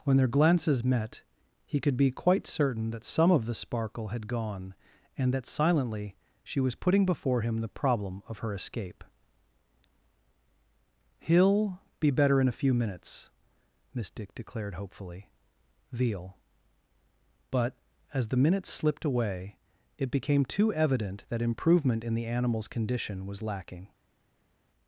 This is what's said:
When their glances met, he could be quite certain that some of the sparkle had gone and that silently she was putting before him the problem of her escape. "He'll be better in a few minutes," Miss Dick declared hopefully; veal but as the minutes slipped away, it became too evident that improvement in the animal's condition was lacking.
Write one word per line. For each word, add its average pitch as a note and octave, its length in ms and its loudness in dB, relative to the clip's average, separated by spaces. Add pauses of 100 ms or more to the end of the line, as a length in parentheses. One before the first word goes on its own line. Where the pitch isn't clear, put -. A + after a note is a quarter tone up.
When C3+ 140 4
their C3 100 4
glances D3 560 4
met, A#2+ 380 -2 (440)
he C#3+ 140 -2
could C3+ 160 0
be C3 160 2
quite - 360 0
certain A2+ 440 -2
that A#2 140 -10
some E3+ 260 4
of B2+ 140 2
the A2+ 100 -4
sparkle A2+ 540 -6
had A2 180 -6
gone G#2 460 -6 (440)
and B2+ 160 2
that C3 120 -4
silently B2 720 0 (280)
she - 160 -4
was C3 160 2
putting G3 300 2
before C3 360 0
him A2+ 180 -2
the A2 80 -4
problem G2+ 600 -2
of A2+ 120 -10
her A2 140 -4
escape. G2 500 -8 (2250)
"He'll G3 600 2 (200)
be C#3+ 120 4
better C#3 300 4
in C3 60 4
a B2 40 2
few C3 220 0
minutes," A2+ 560 -4 (640)
Miss A2+ 160 -6
Dick - 240 -12
declared G#2+ 420 -8
hopefully; F#2 540 -12 (640)
veal G#2 460 -4 (1120)
but B2 240 0 (380)
as B2 140 -2
the B2 100 0
minutes E3+ 340 2
slipped - 340 -2
away, G#2 520 -2 (400)
it C3 120 -2
became C#3+ 360 2
too A3 280 0
evident B2 560 0
that A#2 120 -4
improvement A#2+ 640 2
in A2+ 120 -2
the A#2 100 -2
animal's A#2 420 -2
condition G#2+ 600 -4
was G2 140 -6
lacking. G2 460 -8 (1000)